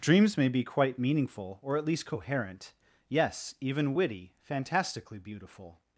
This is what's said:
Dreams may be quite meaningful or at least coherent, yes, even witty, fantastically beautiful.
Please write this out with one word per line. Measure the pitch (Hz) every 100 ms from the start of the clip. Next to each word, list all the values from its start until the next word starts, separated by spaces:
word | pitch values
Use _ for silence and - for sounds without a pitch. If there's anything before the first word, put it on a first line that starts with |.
Dreams | - 185 214
may | 180 131
be | 127
quite | 120 - 135 123
meaningful | 123 151 127 - 92 95
or | 139 143
at |
least | 156 165 -
coherent, | 117 110 139 98 92 - _ _ _ _
yes, | 143 143 - - -
even | 135 139 147
witty, | 139 175 98 90 _
fantastically | _ 139 131 180 180 - - 107
beautiful. | 92 104 92 - 90 85 _